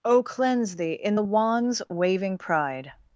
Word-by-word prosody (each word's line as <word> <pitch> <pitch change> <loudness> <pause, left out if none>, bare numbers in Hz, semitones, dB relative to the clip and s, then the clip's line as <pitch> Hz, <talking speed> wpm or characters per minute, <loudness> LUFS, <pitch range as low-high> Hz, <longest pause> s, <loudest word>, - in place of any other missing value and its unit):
Oh, 245 +2 +5
cleanse 245 -7 -1
thee 165 -2 -3
in 205 +4 -1
the 210 0 +2
wands' 225 +3 +1
waving 185 +2 0
pride! 140 -6 -2
200 Hz, 150 wpm, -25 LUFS, 175-235 Hz, -, Oh